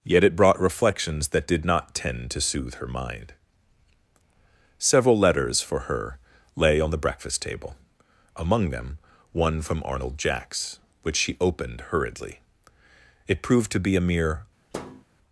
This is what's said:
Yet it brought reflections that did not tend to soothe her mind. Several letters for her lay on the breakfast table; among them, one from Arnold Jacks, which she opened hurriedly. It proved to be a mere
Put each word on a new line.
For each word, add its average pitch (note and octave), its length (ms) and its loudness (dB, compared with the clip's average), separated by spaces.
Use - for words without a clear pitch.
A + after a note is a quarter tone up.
Yet F2 200 6
it F#2 120 4
brought F#2+ 240 6
reflections F2+ 680 0
that - 180 0
did E2 160 0
not E2+ 300 0
tend A#1+ 380 -6
to C2+ 100 -4
soothe B1+ 340 -4
her B1+ 120 -10
mind. A#1+ 460 -10
Several B2 380 6
letters D2 440 4
for C#2 200 -4
her A#1+ 360 -6
lay D#2 240 4
on D#2 100 0
the D#2+ 80 -2
breakfast - 440 -4
table; - 340 -10
among F2+ 360 2
them, B1+ 260 -8
one D#2+ 300 0
from D#2+ 240 -4
Arnold C2 320 -6
Jacks, - 600 -6
which D#2+ 120 -4
she - 240 -2
opened C2 420 -2
hurriedly. - 480 -4
It - 160 0
proved A#2+ 280 2
to G#2+ 80 0
be F#2+ 160 0
a F2+ 60 2
mere E2+ 440 0